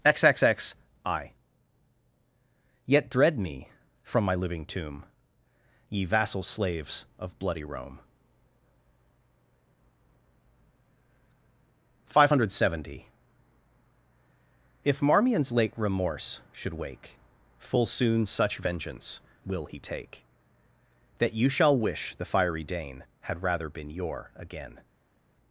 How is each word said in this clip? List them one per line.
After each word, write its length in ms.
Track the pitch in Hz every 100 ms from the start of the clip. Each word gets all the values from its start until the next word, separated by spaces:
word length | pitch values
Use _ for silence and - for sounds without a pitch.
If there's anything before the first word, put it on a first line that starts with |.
X 200 | - -
X 180 | 156 131
X 320 | 123 107 - - _ _
I. 280 | 92 82 71 _ _ _ _ _ _ _ _ _ _ _ _ _ _ _ -
'Yet 200 | 139 -
dread 300 | 127 151 147
me, 320 | 92 67 - - _ _
from 220 | - 120
my 100 | 98
living 320 | 92 90 85
tomb, 400 | 76 95 78 71 - _ _ _ _ _ _ _ _
Ye 160 | 101
vassal 360 | 92 107 107 98
slaves 640 | 95 - 95 85 73 - - -
of 180 | 92 -
bloody 260 | 92 82
Rome! 360 | 73 67 65 67 _ _ _ _ _ _ _ _ _ _ _ _ _ _ _ _ _ _ _ _ _ _ _ _ _ _ _ _ _ _ _ _ _ _ _ _ _ _ _ _ _
Five 240 | 151 147
hundred 240 | 143 110
seventy 560 | - 104 82 73 69 - _ _ _ _ _ _ _ _ _ _ _ _ _ _ _ _ _
If 160 | 147 139
Marmion's 500 | 143 175 247 214 139
late 220 | 120 110 -
remorse 640 | 107 95 90 73 - - -
should 220 | - 95
wake, 420 | 80 76 64 - - _ _ _ _
Full 300 | - 123 117
soon 400 | - 120 113 107
such 320 | - 104 -
vengeance 640 | 92 87 80 62 - - _ _ -
will 180 | 92
he 140 | 73 71
take, 480 | - 78 - - _ _ _ _ _ _ _ _ _ _
That 160 | 120
you 160 | 110 131
shall 260 | - 156
wish 400 | 135 107 78 - -
the 100 | -
fiery 380 | 98 90 80
Dane 400 | 76 87 73 65 - _
Had 220 | - 85
rather 280 | 90 85 80
been 180 | 78 73
your 420 | 82 87 65 - -
again. 440 | 85 82 65 - _ _ _ _ _ _ _